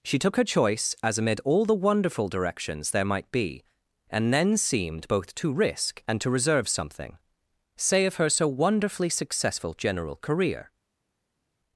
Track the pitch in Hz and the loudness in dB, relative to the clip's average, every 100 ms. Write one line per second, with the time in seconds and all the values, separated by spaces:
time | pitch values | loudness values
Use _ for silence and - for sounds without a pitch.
0 | - 139 190 247 240 175 110 110 - - | -2 0 2 2 2 4 2 2 -4 -2
1 | 113 107 110 107 135 175 220 214 196 208 | -2 2 0 0 2 2 4 2 4 2
2 | 180 - 101 95 87 - - 76 76 104 | 2 0 -2 0 -2 -2 -8 -6 -2 0
3 | 98 98 - 127 92 64 _ _ _ _ | 2 0 -2 -2 -2 -6 _ _ _ _
4 | _ 110 113 139 185 214 - 117 85 80 | _ 0 2 4 2 2 0 -2 -2 -6
5 | - 101 92 - 151 135 190 - - - | -2 -2 -2 -4 -2 0 0 -2 -8 -6
6 | - 110 127 127 151 151 107 - 76 - | -4 -2 0 0 2 2 0 -4 -6 -10
7 | 67 - _ _ _ _ _ - - 190 | -14 -16 _ _ _ _ _ -6 0 2
8 | 190 - 156 - 156 131 170 214 202 - | 2 0 0 2 0 2 2 2 0 -2
9 | 175 - 156 - 117 - 85 - 110 92 | -2 -2 -4 -2 -2 -2 -8 -2 -2 -2
10 | 80 71 - 160 175 64 - _ _ _ | -4 -8 -4 0 0 -4 -10 _ _ _
11 | _ _ _ _ _ _ _ | _ _ _ _ _ _ _